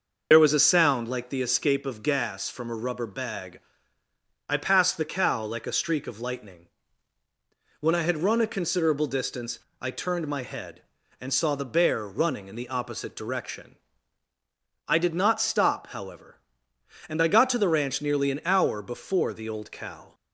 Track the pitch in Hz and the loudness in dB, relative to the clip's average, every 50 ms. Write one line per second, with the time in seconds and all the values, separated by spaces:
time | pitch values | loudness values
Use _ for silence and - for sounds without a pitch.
0 | _ _ _ _ _ _ 156 160 156 143 147 143 - - 185 175 165 151 135 120 | _ _ _ _ _ _ 8 8 8 8 4 2 2 4 4 4 4 4 2 0
1 | 117 113 127 123 123 - 139 131 127 117 - - - 147 139 139 - 139 117 107 | -2 -2 -4 -4 -4 -4 -4 -4 -2 -2 -2 0 2 0 0 0 -2 -6 -6 -2
2 | 107 147 143 135 120 110 98 - - - - - 120 117 117 113 113 127 123 117 | -2 -2 0 0 -2 -4 -6 -8 -10 -10 -8 -8 -6 -6 -6 -4 -4 -4 -4 -4
3 | 120 107 98 131 131 120 107 101 92 92 87 92 _ _ _ _ _ _ _ _ | -6 -6 -6 -6 -6 -6 -6 -8 -8 -12 -14 -18 _ _ _ _ _ _ _ _
4 | _ _ _ _ _ _ _ _ _ - 143 147 - - 196 190 175 - - - | _ _ _ _ _ _ _ _ _ -4 -4 -4 0 4 4 4 4 4 0 -2
5 | 156 - - 185 190 165 135 113 110 107 113 117 - 127 113 - - - 165 143 | -4 -2 0 0 0 2 2 0 -2 -4 -4 -4 -4 -4 -4 -4 0 0 -2 -2
6 | - 131 107 104 117 123 127 131 - 104 92 85 85 _ _ _ _ _ _ _ | -2 -6 -8 -6 -6 -6 -6 -6 -10 -16 -18 -18 -20 _ _ _ _ _ _ _
7 | _ _ _ _ _ _ _ _ _ _ _ _ _ _ _ _ - 156 170 170 | _ _ _ _ _ _ _ _ _ _ _ _ _ _ _ _ 2 2 2 4
8 | 160 165 170 151 165 202 226 233 226 214 - 202 175 - - 185 160 160 147 139 | 2 0 0 2 2 2 2 2 0 0 -2 -4 -2 -2 0 2 2 2 2 2
9 | 151 135 131 131 123 - - 127 117 117 - - _ _ _ _ - 127 127 - | 0 0 0 -4 -4 -4 -6 -8 -8 -8 -10 -12 _ _ _ _ -8 -8 -6 -4
10 | - 180 180 175 160 143 147 139 127 - 135 120 95 87 82 - _ _ _ _ | -4 -2 -2 -2 -2 -4 -4 -6 -6 -6 -8 -8 -8 -10 -14 -16 _ _ _ _
11 | _ _ _ _ 127 135 - - 170 151 147 135 139 123 110 165 175 156 127 113 | _ _ _ _ -6 -4 -2 0 0 0 0 -2 -4 0 2 4 4 4 2 0
12 | 107 101 95 117 160 165 135 107 95 98 101 117 123 - 131 123 120 - 117 - | -4 -6 0 0 0 2 0 -2 -6 -8 -8 -8 -6 -2 -2 -4 -2 -4 -6 -6
13 | - 107 - - 107 113 127 123 - - - - 82 - - _ _ _ _ _ | -8 -8 -8 -6 -6 -4 -4 -4 -4 -6 -12 -12 -14 -18 -20 _ _ _ _ _
14 | _ _ _ _ _ _ _ _ _ _ _ _ _ _ _ _ _ - 151 170 | _ _ _ _ _ _ _ _ _ _ _ _ _ _ _ _ _ 0 2 2
15 | 165 175 156 175 190 214 - - - - - 214 190 165 113 - - - - 117 | 2 2 0 2 2 2 2 2 -2 -2 2 2 2 2 2 0 -8 -10 -10 -8
16 | 98 95 90 87 - - - _ _ _ _ _ _ _ _ _ _ _ - - | -8 -8 -10 -14 -18 -20 -20 _ _ _ _ _ _ _ _ _ _ _ -20 -20
17 | - - 156 160 165 165 175 220 254 247 - 226 208 175 160 151 143 135 131 - | -12 -6 0 0 2 6 6 6 6 6 4 2 4 4 4 2 2 0 -2 -2
18 | 151 147 147 143 143 143 135 147 - 170 190 190 170 135 110 104 98 98 123 - | 0 0 2 2 2 0 0 -2 0 2 4 4 4 2 2 -2 -6 -8 -8 -10
19 | - - 190 180 147 117 104 107 110 110 110 107 107 - - - 113 98 85 80 | -4 0 0 2 2 0 -2 -4 -6 -6 -4 -6 -8 -10 -12 -10 -10 -10 -10 -12
20 | 82 - _ _ _ _ | -16 -20 _ _ _ _